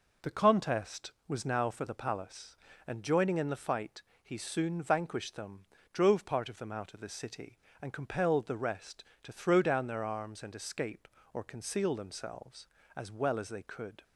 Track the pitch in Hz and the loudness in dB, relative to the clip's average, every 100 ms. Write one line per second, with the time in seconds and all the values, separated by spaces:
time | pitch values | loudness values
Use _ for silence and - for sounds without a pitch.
0 | _ _ 147 - 214 214 - 113 101 - | _ _ -8 6 8 8 4 0 -2 -12
1 | - _ - 135 131 123 120 - 123 110 | -14 _ -6 -4 0 2 2 0 -6 -4
2 | 131 101 92 - - - - - - 113 | -2 -2 -4 -14 -18 -20 -20 -16 -8 -8
3 | 107 165 190 175 143 139 - 120 107 - | 2 4 4 2 0 -2 -2 -2 -2 -12
4 | _ _ _ 120 - - 165 170 143 160 | _ _ _ -8 -4 0 0 -2 2 2
5 | 170 123 - - 101 98 - - _ - | 2 -4 -6 -10 -12 -14 -20 -20 _ 6
6 | 190 202 - 135 117 117 110 107 98 - | 6 6 2 -2 -2 -8 -6 -6 -8 -10
7 | 110 - 117 - 113 _ _ - 139 143 | -10 -8 -8 -8 -14 _ _ -10 -8 -8
8 | 131 143 175 151 120 117 123 98 - - | -6 0 4 4 2 -2 -2 -2 -10 -18
9 | - _ - - - 175 165 135 123 113 | -20 _ -16 -4 6 6 6 2 2 -2
10 | 110 107 107 107 107 101 - - 123 - | -2 -2 -6 -10 -10 -10 -8 -4 -4 -6
11 | - _ - 120 - 120 - 202 196 117 | -18 _ -10 -10 -8 -10 -4 0 0 0
12 | 95 - 117 120 - - - _ _ - | -6 -8 -10 -10 -14 -18 -20 _ _ -12
13 | 107 107 139 113 104 107 - - 107 107 | -10 -2 0 0 -4 -8 -10 -10 -10 -12
14 | _ | _